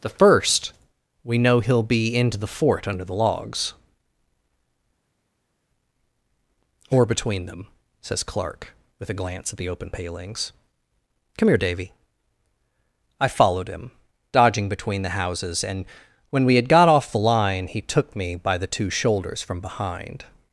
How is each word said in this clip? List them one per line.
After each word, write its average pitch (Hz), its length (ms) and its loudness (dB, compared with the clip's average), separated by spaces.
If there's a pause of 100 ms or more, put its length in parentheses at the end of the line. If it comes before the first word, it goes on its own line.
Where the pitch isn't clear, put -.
"The 117 80 -8
first - 640 4 (500)
we 120 140 -2
know 123 220 6
he'll 117 240 2
be 117 320 0
into 120 220 2
the 104 100 -6
fort - 400 0
under 92 180 -6
the 92 80 -10
logs." 110 640 -2 (3250)
"Or 127 160 4
between 104 420 -4
them," 92 200 -16 (340)
says - 220 -6
Clark, - 500 -8 (240)
with - 120 -12
a 95 100 -6
glance 90 320 -8
at 98 80 -14
the 90 80 -6
open 87 220 -8
palings. 90 640 -10 (840)
"Come 220 120 2
here, 139 80 4
Davy." 90 360 -4 (1300)
I 139 80 2
followed 95 400 2
him, 85 240 -12 (400)
dodging 113 380 4
between 101 320 -4
the 95 80 -4
houses, 90 560 -6
and 95 200 -6 (440)
when 135 160 2
we 127 100 6
had 123 140 2
got 165 180 8
off 151 240 4
the - 80 0
line 101 480 2
he 110 140 -6
took - 340 -2
me 87 220 -6
by 92 200 -2
the 90 100 -4
two 101 220 -4
shoulders 101 520 -2
from 90 180 -8
behind. - 680 -10 (280)